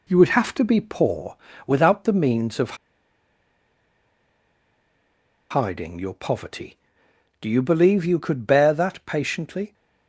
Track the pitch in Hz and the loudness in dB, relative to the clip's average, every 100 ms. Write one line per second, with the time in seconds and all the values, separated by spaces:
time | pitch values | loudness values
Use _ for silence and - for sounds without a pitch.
0 | _ 180 170 - 226 - 220 220 - - | _ 4 6 4 -2 -2 0 0 -2 -2
1 | 131 78 90 - - - - 139 165 202 | -2 -2 -10 -16 -20 -18 -2 2 4 2
2 | - 196 143 113 113 - 120 - _ _ | 0 0 0 0 -2 -4 -6 -6 _ _
3 | _ _ _ _ _ _ _ _ _ _ | _ _ _ _ _ _ _ _ _ _
4 | _ _ _ _ _ _ _ _ _ _ | _ _ _ _ _ _ _ _ _ _
5 | _ _ _ _ _ 143 107 90 82 87 | _ _ _ _ _ -4 -2 -6 -12 -8
6 | 92 95 - 120 - - - _ _ _ | -10 -8 -6 -6 -6 -16 -18 _ _ _
7 | _ _ _ _ 110 120 131 165 180 202 | _ _ _ _ -2 -2 0 4 4 2
8 | 170 170 - 139 110 139 147 151 180 - | 0 -4 -2 -6 2 4 4 2 -4 -6
9 | - 151 143 - 156 185 208 _ _ _ | -8 -6 -6 -8 -8 -10 -10 _ _ _